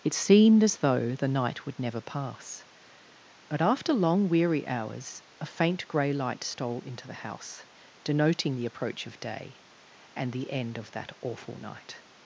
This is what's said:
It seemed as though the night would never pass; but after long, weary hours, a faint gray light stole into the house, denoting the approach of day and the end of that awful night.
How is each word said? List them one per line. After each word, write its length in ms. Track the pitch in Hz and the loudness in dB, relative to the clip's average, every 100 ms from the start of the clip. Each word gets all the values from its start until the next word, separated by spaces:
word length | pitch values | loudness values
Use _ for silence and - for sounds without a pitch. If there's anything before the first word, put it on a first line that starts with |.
It 120 | 156 | -2
seemed 480 | - - 202 220 220 | -2 8 10 10 8
as 140 | 214 - | 6 4
though 380 | 143 123 120 | 2 2 0
the 120 | 131 135 | -2 0
night 400 | 135 120 - - | 0 -2 -4 -10
would 100 | - | -6
never 240 | 123 113 | -6 -6
pass; 640 | - 143 131 113 - - - - - - - - - - - | -8 -8 -8 -10 -16 -16 -18 -20 -20 -20 -20 -20 -20 -20 -8
but 120 | 151 | 0
after 320 | 170 262 - | 2 2 0
long, 360 | 262 170 180 196 | 2 4 4 4
weary 360 | 165 175 151 | 2 4 0
hours, 560 | - 123 110 113 - - - - | -2 -6 -6 -8 -12 -16 -20 -12
a 60 | |
faint 420 | 151 - 170 180 - | -12 0 0 0 -2
gray 240 | 151 139 | 0 0
light 320 | 139 127 113 | -2 -4 -6
stole 380 | - - 123 120 | -10 -6 -6 -6
into 220 | - 120 | -8 -14
the 160 | 127 - | -12 -12
house, 460 | 107 110 - - - - - - | -12 -12 -14 -18 -20 -20 -20 -10
denoting 520 | - 147 151 165 151 | -2 2 4 2 -2
the 100 | 127 | -2
approach 400 | 120 - 120 - | -6 -4 -6 -6
of 140 | 117 - | -12 -10
day 420 | 117 107 113 - - - - - - | -10 -10 -12 -18 -20 -20 -20 -20 -14
and 180 | - 127 | -8 -6
the 160 | 123 135 | -6 -6
end 300 | 139 117 117 | -6 -6 -8
of 120 | 110 | -10
that 200 | 107 - - | -12 -12 -10
awful 380 | 127 113 - 113 | -10 -10 -12 -12
night. 420 | 107 104 - - - - | -12 -14 -18 -20 -20 -20